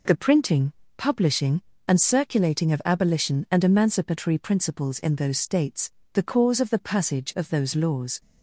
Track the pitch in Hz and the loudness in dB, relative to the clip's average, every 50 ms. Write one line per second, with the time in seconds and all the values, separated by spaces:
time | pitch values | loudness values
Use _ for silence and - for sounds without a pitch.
0 | _ - 170 - - - 294 302 - - 165 139 135 143 - - - - _ - | _ 0 0 2 4 2 4 4 4 2 0 2 0 -2 -4 -10 -20 -20 _ -4
1 | - 277 285 - 190 151 - - 143 135 143 175 _ - - - _ - 185 180 | -4 -2 0 2 0 0 0 0 -2 -2 -2 -2 _ -10 -20 -10 _ 2 2 2
2 | - - 247 262 285 _ - 226 185 160 147 - 170 160 156 147 - 175 180 175 | 4 2 2 2 0 _ 0 0 2 2 0 0 0 0 0 0 0 -2 0 0
3 | 185 175 165 156 - - 139 139 - _ 185 180 180 185 190 208 220 220 - - | 2 0 0 0 -2 -2 -2 -4 -2 _ 0 2 4 4 4 4 4 2 0 -2
4 | 170 - 165 - - 170 160 156 - - 202 185 - - 151 - 143 135 131 - | -2 -2 -6 -4 -2 -2 -2 -2 0 -2 -2 -2 -2 -4 -4 -4 -4 -4 -4 -4
5 | - 160 151 139 147 139 135 - - - - 180 147 131 _ - - - _ - | -2 -2 -2 0 -2 -2 -2 -4 -4 -2 -2 -2 -2 -2 _ -8 -10 -10 _ -20
6 | - _ _ 202 - - - 247 240 247 247 226 262 214 - 196 _ - 196 208 | -20 _ _ -2 -2 0 0 2 2 2 2 0 -2 -2 -2 -4 _ -2 -2 -2
7 | 175 - 143 135 135 - - - 165 - 160 147 139 131 - 156 160 165 147 127 | -2 -2 -4 -4 -6 -6 -6 -6 -4 -2 -2 -2 -2 -2 -2 -2 -2 0 -2 -4
8 | 123 127 - - _ _ _ _ | -6 -8 -10 -12 _ _ _ _